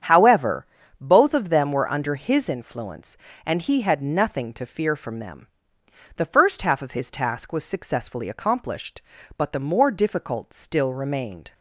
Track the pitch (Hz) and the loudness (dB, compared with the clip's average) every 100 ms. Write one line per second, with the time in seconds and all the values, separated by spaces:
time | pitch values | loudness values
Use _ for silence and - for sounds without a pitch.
0 | - 170 226 208 123 71 - _ _ _ | 6 8 8 6 2 -4 -8 _ _ _
1 | 135 190 285 294 185 156 143 139 123 143 | 6 8 8 2 2 2 2 0 0 -2
2 | 147 139 - 285 269 127 - 117 104 76 | -2 -4 0 0 0 -6 -8 -10 -10 -10
3 | - - - - - 175 170 277 202 143 | -12 -12 -14 -12 -4 -2 0 0 2 0
4 | 139 165 214 - 117 - 123 - 156 147 | 0 0 0 -2 -8 -10 -12 -4 -2 -2
5 | - 113 104 69 - _ _ _ _ _ | -6 -10 -10 -14 -20 _ _ _ _ _
6 | - - 165 277 381 - 190 139 131 123 | -20 -6 0 2 2 0 -2 -2 -4 -6
7 | 127 - 123 117 - 160 - 185 - 127 | -6 -4 -4 -4 -6 -4 -4 -4 -4 -4
8 | - 120 101 - 208 247 131 87 - - | -6 -8 -10 -6 -4 -4 -6 -10 -10 -16
9 | _ - - - 147 143 139 185 277 185 | _ -20 -20 -6 -4 -4 -2 2 2 2
10 | 208 175 - 117 - - - 160 131 127 | -2 -2 -6 -8 -8 -10 -2 0 0 -2
11 | 139 143 117 87 78 _ | -4 -4 -6 -10 -18 _